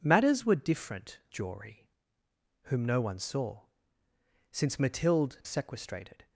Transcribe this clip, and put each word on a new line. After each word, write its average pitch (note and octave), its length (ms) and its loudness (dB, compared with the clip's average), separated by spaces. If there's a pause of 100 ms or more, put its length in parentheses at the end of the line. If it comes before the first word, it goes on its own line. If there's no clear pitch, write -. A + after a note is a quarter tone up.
Matters A#3 440 6
were G#3+ 80 6
different - 640 -6 (120)
Jory, G2+ 560 -10 (760)
whom B2 240 -2
no B2 120 2
one G2+ 200 -2
saw, - 460 -6 (840)
since - 280 -2
Mathilde D3 680 2
sequestrated. - 800 -8 (100)